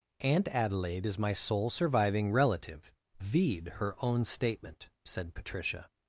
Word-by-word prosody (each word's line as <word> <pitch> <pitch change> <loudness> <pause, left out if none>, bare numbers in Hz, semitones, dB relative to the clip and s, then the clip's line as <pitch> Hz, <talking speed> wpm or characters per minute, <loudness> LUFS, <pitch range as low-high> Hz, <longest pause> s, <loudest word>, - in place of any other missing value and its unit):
Aunt 155 +8 +3
Adelaide 95 - -1
is 100 -3 -2
my 105 -1 0
sole 105 +3 +2
surviving 105 - +2
relative, 125 -5 +1 0.3
vide 100 - 0
her 100 -3 -3
own 120 -1 +1
statement," 115 0 -3 0.2
said 85 -2 -3
Patricia. - - -5
105 Hz, 130 wpm, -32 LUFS, 100-125 Hz, 0.3 s, Aunt